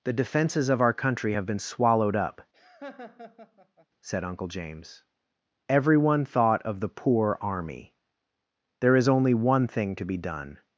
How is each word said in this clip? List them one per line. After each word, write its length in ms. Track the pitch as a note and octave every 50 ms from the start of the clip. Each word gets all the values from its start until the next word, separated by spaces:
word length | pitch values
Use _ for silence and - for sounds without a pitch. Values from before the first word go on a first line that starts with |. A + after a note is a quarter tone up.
| _
"The 100 | C3 A#2+
defenses 560 | A2+ B2+ - - D3+ D#3+ D#3+ - D#3+ C3+ C3
of 120 | C3+ A#2
our 120 | B2 A#2 A#2
country 400 | - - C3+ B2 - - A2
have 140 | G#2 G#2 F#2+
been 140 | G2 G#2+ G2+
swallowed 560 | - - - - A#2+ A#2 A2+ A2+ A2 G#2 G2+
up," 260 | G#2+ F#2 D2 - - - _ _ _ _ _ _ _ C#4+ C#4 - - B3 A3+ _ _ A#3 G#3+ _ - A3 _ _ G3 F#3 _ _ _ E3 _ _ _
said 240 | _ - - F#2 F2
Uncle 240 | F2+ F2+ - F#2+ F2+
James. 540 | - F#2 E2+ D#2 D#2 D#2+ E2 - - - _ _ _ _ _ _ _ _ _ _ _ _ _ -
Everyone 560 | C3+ C#3+ C3+ D#3 D#3 D3+ D3 D3+ D3 D3 C#3+
thought 360 | - - B2+ A#2 A2+ A2 - -
of 180 | A2+ G2+ F#2+
the 80 | G#2+ G2
poor 480 | _ - - C#3 B2 A2 A2 G#2+ G2+ -
army. 540 | - G2+ F#2+ F2+ E2 D#2+ C2 B1 - _ _ _ _ _ _ _ _ _ _ _ _ _ _ _ _ _ _ _
"There 160 | B2+ B2+ B2+
is 100 | C3 A#2+
only 260 | C3+ C3 C3 C3 B2+ B2
one 320 | A2+ A2+ B2+ C3 C3 B2+
thing 300 | A#2 - A#2 G#2 G2 F#2+
to 100 | - F#2
be 120 | F2+ F#2+
done." 420 | F2+ E2+ F2+ D#2+ D2 C#2+ C#2+ D2 - _ _ _